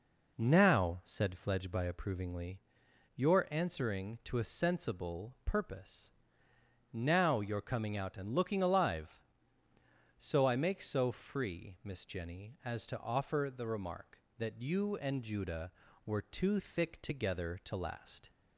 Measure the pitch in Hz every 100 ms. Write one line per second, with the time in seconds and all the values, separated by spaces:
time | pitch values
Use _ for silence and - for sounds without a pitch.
0 | _ _ _ - 117 165 202 120 90 90
1 | - - 101 90 - 95 92 92 90 87
2 | - 90 90 87 87 95 _ _ _ _
3 | _ - 139 185 - 151 175 - 120 95
4 | 98 117 - 123 110 - 170 180 - 90
5 | 87 85 110 - - 208 - 95 - -
6 | - _ _ _ _ _ _ _ _ 113
7 | 127 175 175 120 101 104 - 120 107 104
8 | 95 - 98 139 180 196 185 190 160 82
9 | 78 - _ _ _ _ _ _ _ _
10 | _ _ - 147 135 123 170 196 - 139
11 | 127 - - 139 117 85 101 90 104 90
12 | - 95 85 87 104 - 123 117 - 120
13 | 107 127 - 151 139 127 117 110 90 87
14 | - - _ - 113 110 127 185 208 202
15 | 139 139 110 104 92 80 85 _ - -
16 | - 107 - - 185 208 - - 165 -
17 | - 143 101 90 85 90 - 95 82 -
18 | - - - _ _